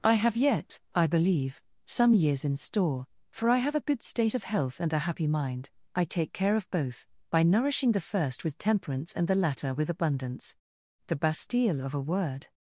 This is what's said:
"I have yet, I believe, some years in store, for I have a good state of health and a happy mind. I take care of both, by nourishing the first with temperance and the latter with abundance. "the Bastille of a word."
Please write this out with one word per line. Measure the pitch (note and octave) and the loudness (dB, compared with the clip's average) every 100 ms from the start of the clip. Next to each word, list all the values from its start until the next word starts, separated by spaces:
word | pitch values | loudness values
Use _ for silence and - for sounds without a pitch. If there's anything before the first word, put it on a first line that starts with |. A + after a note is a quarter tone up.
"I | A3 | 4
have | A3+ A3+ | 4 2
yet, | A3+ C#4 G3 - - _ | 2 0 0 -4 -18 _
I | F3+ | 0
believe, | E3 E3 F3 E3+ C3+ - _ _ | 2 2 2 2 -2 -6 _ _
some | - - A#3+ | -6 2 4
years | A3+ D#3 C#3 | 6 4 2
in | D3 C#3 | -2 -2
store, | - G#3 F3 C3 C3 - _ | -2 0 0 -2 -8 -18 _
for | - A#3 | -4 0
I | B3 | 2
have | C4 | 0
a | D4 | -2
good | - C#4+ | -2 -4
state | - - A3+ | -2 0 0
of | A#3+ | 0
health | - G#3 C3 - | -2 -2 -2 -2
and | E3 | -2
a | D3+ | -2
happy | D#3+ E3 D3+ | -2 -2 0
mind. | D3+ C3+ B2+ B2+ - - | 0 -2 -6 -10 -20 -6
I | - F3 | -2 0
take | F3+ D#3 | 0 -4
care | - G3 G#3+ | 0 0 0
of | - | -2
both, | F3 C3 A#2+ - - - | -2 -2 -6 -18 -20 -2
by | E3 | 2
nourishing | E3 G3+ C#4 C4+ B3+ | 4 4 2 0 0
the | G#3 | 0
first | - G3 C#3 - | -2 -2 -2 -2
with | D#3+ - | -6 -2
temperance | G#3+ G#3+ - C3+ D#3+ | 0 0 0 -4 -4
and | - E3+ | -2 0
the | F#3+ | 2
latter | F3 C#3 C#3 | 0 -2 -4
with | C3 D3+ | -2 -4
abundance. | E3+ D#3+ C3+ B2+ B2 - - _ _ _ _ - | -2 0 0 -4 -6 -10 -14 _ _ _ _ -6
"the | D3 | -2
Bastille | D#3 D#3 - A#3+ A#3+ C#3 | 0 -2 -2 0 0 0
of | C3+ | -2
a | C#3 | -4
word." | C3+ F#3+ D#3+ C3+ - _ | -2 -2 -2 -4 -12 _